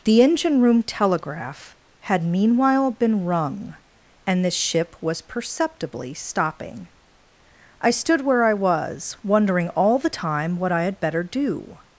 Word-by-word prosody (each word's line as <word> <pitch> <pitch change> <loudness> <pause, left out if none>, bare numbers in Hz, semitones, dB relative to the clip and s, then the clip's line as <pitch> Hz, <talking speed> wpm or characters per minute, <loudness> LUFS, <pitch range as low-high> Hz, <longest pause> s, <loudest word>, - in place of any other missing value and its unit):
The 225 +2 +7
engine 300 -1 +3
room 235 -1 +5
telegraph 200 -6 -3 0.3
had 185 -6 -1
meanwhile 245 +9 +3
been 225 -4 0
rung, 175 +5 -3 0.5
and 185 -1 +1
the 180 - +1
ship 170 -1 0
was 160 0 -4
perceptibly 320 +7 -6
stopping. - - -5 0.9
I 235 - +4
stood 275 +5 +1
where 255 -4 +3
I 220 -2 +4
was, 185 -5 -2
wondering 195 -4 +2
all 215 +9 +3
the 330 - -1
time 160 - -3
what 185 0 -2
I 170 0 +1
had 190 +1 -4
better 165 +1 -1
do. 260 +11 -5
205 Hz, 140 wpm, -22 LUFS, 175-245 Hz, 0.9 s, The